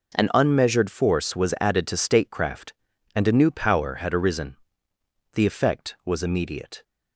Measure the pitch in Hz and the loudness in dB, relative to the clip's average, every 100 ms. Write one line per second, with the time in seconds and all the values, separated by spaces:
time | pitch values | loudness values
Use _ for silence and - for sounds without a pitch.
0 | _ - 104 127 147 139 123 117 101 - | _ -2 2 2 2 4 2 2 0 0
1 | 120 80 - 90 90 - 104 92 82 87 | 0 0 -2 -2 -2 0 0 0 -2 -6
2 | - 117 - - 76 65 - _ _ _ | 2 2 0 -4 -6 -6 -18 _ _ _
3 | _ 107 104 120 156 - 107 87 71 67 | _ -2 2 4 2 2 0 0 0 -6
4 | 90 90 92 82 69 67 _ _ _ _ | -4 0 0 -2 -8 -12 _ _ _ _
5 | _ _ _ - 101 - 120 - - - | _ _ _ 0 0 0 -2 -2 -10 -12
6 | - 85 87 90 85 71 - - _ _ | -4 -2 -2 -2 -4 -8 -12 -20 _ _
7 | _ | _